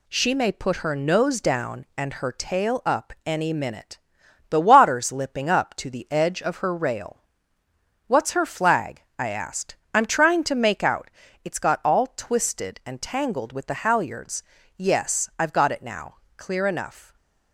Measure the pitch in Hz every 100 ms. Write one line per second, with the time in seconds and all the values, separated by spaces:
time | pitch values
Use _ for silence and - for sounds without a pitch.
0 | _ - 240 269 233 - 196 175 165 139
1 | 139 190 269 247 165 127 117 120 - -
2 | 139 - 127 - - 185 208 247 165 117
3 | _ - - 156 160 160 131 104 - -
4 | _ _ _ _ _ 156 175 269 214 123
5 | - 131 135 143 143 180 - - 135 123
6 | - 151 165 185 170 175 190 175 156 110
7 | 90 - _ _ _ _ _ _ _ _
8 | _ 262 302 359 330 - 180 139 101 -
9 | _ - 123 104 92 - - - _ 214
10 | 220 - 311 349 294 262 214 196 151 101
11 | - _ - _ - - 170 147 - 180
12 | 254 - - 240 - - 95 - - 127
13 | - 262 285 151 113 131 - 139 220 233
14 | 139 101 67 - _ _ _ - 185 135
15 | - - - - 160 175 143 120 123 90
16 | 73 _ _ - - 185 196 160 101 -
17 | - _ _ _ _